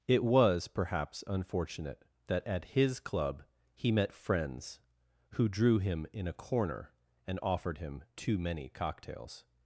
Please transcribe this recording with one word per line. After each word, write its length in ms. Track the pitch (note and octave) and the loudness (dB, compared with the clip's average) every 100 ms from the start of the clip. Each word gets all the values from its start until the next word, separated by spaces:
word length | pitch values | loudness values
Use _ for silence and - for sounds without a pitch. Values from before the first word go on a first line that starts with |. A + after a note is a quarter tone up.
| - | 4
It 160 | B2 | 4
was, 440 | A2+ C3 A2+ F2 - | 6 6 6 4 -2
perhaps, 560 | - F2 E2+ D2+ - - | -4 0 0 -2 -6 -4
unfortunate 760 | F#2+ F2+ F#2 D#2+ - D2+ A#1+ _ _ - | -2 -2 -2 -4 -6 -8 -10 _ _ -2
that 180 | F2+ - | -2 0
at 180 | F2+ | -4
his 340 | - C3+ C3+ B2+ | -2 2 2 0
club 440 | - F#2 C#2+ C#2 - _ _ | -4 -2 -2 -4 -14 _ _
he 160 | _ B2 | _ 2
met 220 | A2 G2+ | 2 0
friends 680 | - - F2+ D2 B1+ - - _ _ _ _ _ | -4 0 0 0 -6 -12 -18 _ _ _ _ _
who 160 | - A2+ | 0 0
drew 320 | G2 A#2+ A2 | 4 4 4
him 260 | F#2+ D#2+ D#2 | 2 -2 -4
in 140 | A2 F2+ | -6 -6
a 60 | |
corner 580 | - - B2 F#2 A1 - _ _ _ | -6 -2 0 0 -4 -10 _ _ _
and 140 | - F#2+ | -8 -4
offered 360 | G2 F2+ F2+ D#2+ | -2 -2 -2 -6
him 260 | D#2 C#2+ - | -8 -10 -14
too 220 | - - G2+ | -8 -2 0
many 320 | E2+ E2 C2 | -2 -4 -8
cocktails. 760 | - E2 - - - A1+ - _ _ | -6 -6 -6 -12 -12 -14 -18 _ _